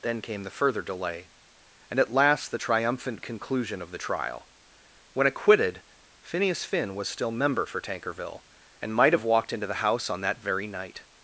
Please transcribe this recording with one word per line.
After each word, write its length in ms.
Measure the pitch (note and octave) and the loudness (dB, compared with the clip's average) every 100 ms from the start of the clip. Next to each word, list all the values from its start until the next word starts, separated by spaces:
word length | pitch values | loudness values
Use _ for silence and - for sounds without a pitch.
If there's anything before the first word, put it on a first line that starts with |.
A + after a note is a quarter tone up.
Then 200 | A#2+ A#2 | -2 -4
came 220 | A2 G#2 | -4 -6
the 60 | G2 | -6
further 320 | - C#3 G#2+ | 0 0 2
delay, 480 | F2+ F#2 F2+ E2+ F2+ - _ _ - - - | -4 -4 -4 -6 -12 -20 _ _ -20 -20 -4
and 100 | B2 | 0
at 120 | B2+ | 2
last 400 | B2+ C#3+ D3 - | 6 4 4 -2
the 60 | A#2 | -6
triumphant 680 | - A2+ A#2 B2+ - A2 | 0 2 2 -2 -4 -8
conclusion 600 | - A2+ - C3 A2 F#2+ | -8 -10 -2 -2 -2 -6
of 100 | E2+ | -8
the 60 | F2+ | -8
trial. 500 | - F2 A#1+ A#1+ - - _ - - - - | -4 -2 -2 -6 -14 -20 _ -20 -20 -20 -8
When 120 | C3 C3+ | 2 2
acquitted, 560 | - - G3+ F#2+ F2+ - - - - | 4 6 6 6 -2 -20 -20 -20 -20
Phineas 420 | - F3 G3 F3 | -6 0 0 0
Finn 320 | - F#3 G#2 G2 | -2 -2 -2 -4
was 120 | G2 | -6
still 240 | - A#2 | -4 -4
member 340 | A2+ C#3+ A2+ E2 | 2 2 2 -2
for 160 | F#2 | -4
Tankerville 600 | - F#2 F2+ F2 F2 - - - - - | -6 -8 -8 -8 -8 -10 -18 -20 -20 -10
and 120 | A2 | -4
might 180 | A2 C3+ | 4 6
have 120 | A#2+ | 6
walked 280 | A2+ A2+ A2 | 4 2 2
into 140 | A2+ G2+ | -6 -4
the 80 | |
House 360 | F#2+ G#2+ A#2 - | 0 0 0 -2
on 120 | F#2 | -2
that 200 | F#2+ G#2+ | -2 -2
very 260 | G2+ F#2+ G#2 | -2 -2 -4
night. 340 | F#2+ F#2+ - - - | -8 -10 -14 -20 -20